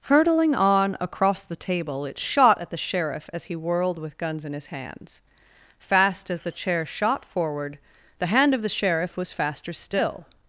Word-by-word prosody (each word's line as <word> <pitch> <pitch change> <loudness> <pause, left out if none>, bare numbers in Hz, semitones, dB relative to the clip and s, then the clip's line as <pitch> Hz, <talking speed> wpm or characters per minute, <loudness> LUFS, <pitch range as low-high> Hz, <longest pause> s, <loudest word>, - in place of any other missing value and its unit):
Hurtling 320 +1 +5
on 195 -2 +3
across 195 +2 0
the 170 - -9
table 160 -6 -4
it 135 - -9
shot 250 -7 +5
at 175 - -10
the 170 - -6
sheriff 155 -4 -3
as 170 0 -7
he 175 - -7
whirled 175 +1 -1
with 155 -1 -10
guns 155 -2 -5
in 145 - -7
his 145 0 -8
hands. 130 -2 -11 0.6
Fast 195 0 +3
as 175 -2 -4
the 175 - -5
chair 170 -2 -2
shot 215 - -1
forward, 145 -4 -4 0.4
the 180 - -1
hand 265 +7 +5
of 250 - 0
the 215 - -2
sheriff 180 -2 0
was 180 -1 -2
faster 150 +3 -4
still. 195 +4 -2
180 Hz, 185 wpm, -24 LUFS, 160-195 Hz, 0.6 s, Hurtling